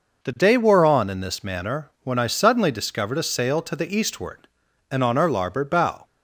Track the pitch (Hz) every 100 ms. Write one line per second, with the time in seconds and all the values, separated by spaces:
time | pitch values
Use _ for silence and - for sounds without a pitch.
0 | _ _ - 127 190 254 220 196 156 139
1 | 98 95 95 - 101 90 95 143 147 _
2 | - 123 117 - 220 247 185 107 - -
3 | 104 143 - - 127 151 165 147 165 208
4 | 214 - 87 - _ _ _ _ _ 135
5 | 123 123 170 107 90 139 139 175 147 -
6 | - _